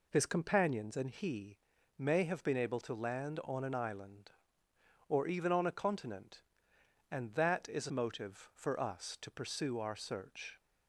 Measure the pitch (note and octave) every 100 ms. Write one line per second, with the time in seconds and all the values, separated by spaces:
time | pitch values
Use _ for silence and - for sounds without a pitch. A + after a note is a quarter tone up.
0 | _ D3+ - F3+ D#3+ G#3 F3 A#2 G#2+ C3+
1 | C3 - G3 A2+ G2+ G2+ _ _ _ -
2 | C3+ E3+ E3 F3 - C3 A#2+ A#2+ - A2+
3 | A#2 B2+ C#3+ D#3 - C3 C3+ B2+ A#2 G2+
4 | G2 G2+ G2+ _ _ _ _ _ _ _
5 | _ C#3+ C#3+ F3+ E3+ F3+ F3 - G3 G3+
6 | B2+ F#2+ G2 - _ _ _ _ _ _
7 | _ C#3 A#2+ G#2 E3 F3+ - D3+ D3+ C3+
8 | A#2 - G#2 F#2+ - - D3 C3 A#2+ F#2
9 | - - - - A#2+ - D3 A#2+ G#2+ G#2+
10 | - G#2 F#2 - - - _ _